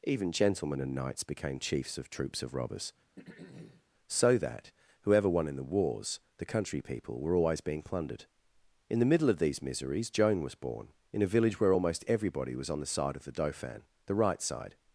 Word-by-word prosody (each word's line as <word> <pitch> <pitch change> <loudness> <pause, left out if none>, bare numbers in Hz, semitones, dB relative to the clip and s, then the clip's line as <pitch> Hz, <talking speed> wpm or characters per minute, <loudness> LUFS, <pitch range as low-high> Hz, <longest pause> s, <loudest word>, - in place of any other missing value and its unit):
Even 100 -11 0
gentlemen 80 -6 +2
and 65 0 -4
knights 65 0 -3
became 65 -1 -6
chiefs 65 - -2
of - - -9
troops 70 -1 -4
of - - -8
robbers, 65 -3 -5 1.2
so 120 +1 +6
that, 120 - -6 0.3
whoever 105 -1 +6
won 85 -3 +2
in 70 - -6
the 65 - -7
wars, 65 - -1 0.2
the - - -7
country - - -2
people - - -8
were 80 +4 0
always 80 -3 +3
being 75 +1 -4
plundered. - - -6 0.6
In 110 - +1
the 120 - +6
middle 155 +1 +6
of - - +2
these 70 -3 0
miseries 65 - -3
Joan 105 -5 +4
was 70 - -7
born, - - -8 0.2
in 105 - -1
a 100 - +2
village 115 -2 +4
where 95 - +6
almost 85 -3 +3
everybody 90 - 0
was 65 - -6
on 75 - -3
the 70 - -7
side 70 +1 -1
of - - -13
the - - -12
Dauphin: - - -5 0.2
the 100 - -1
right 105 -4 +3
side. - - -4
85 Hz, 195 wpm, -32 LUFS, 70-105 Hz, 1.2 s, so